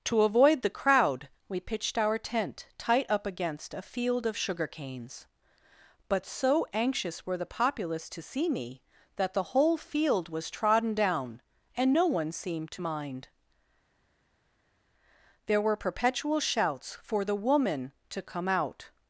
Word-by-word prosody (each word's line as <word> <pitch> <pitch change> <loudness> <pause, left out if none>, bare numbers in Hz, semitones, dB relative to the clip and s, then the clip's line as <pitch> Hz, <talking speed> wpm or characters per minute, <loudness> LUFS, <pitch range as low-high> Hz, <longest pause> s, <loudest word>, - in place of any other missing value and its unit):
To 225 -2 +4
avoid 255 +7 +7
the 205 - -1
crowd 210 - +4 0.2
we 185 -2 -4
pitched 215 +4 -4
our 215 0 +3
tent 225 -2 -4
tight 245 +3 +2
up 205 -1 0
against 175 -5 -5
a - - -7
field 245 +2 -2
of 225 -2 0
sugar 175 -5 -1
canes, 130 -5 -11 0.8
but 195 -1 0
so 280 +3 +2
anxious 220 -8 -1
were 185 0 -1
the 175 - -4
populace 190 - -2
to 165 - -9
see 295 - -2
me, 130 - -4 0.4
that 190 -1 -1
the 195 +3 -2
whole 310 +5 +5
field 300 - 0
was 160 -1 -5
trodden 220 +1 +2
down 160 - 0 0.4
and 260 +2 +4
no 335 +5 +5
one 160 - 0
seemed 165 -2 -6
to 180 - -9
mind. 150 -6 -6 2.2
There 210 0 +3
were 215 0 +2
perpetual 250 - 0
shouts - - 0
for 210 -3 -1
the 205 0 0
'woman' 205 - +1 0.2
to 195 - -6
come 175 0 -6
out. 190 -1 -1
205 Hz, 150 wpm, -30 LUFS, 165-245 Hz, 2.2 s, avoid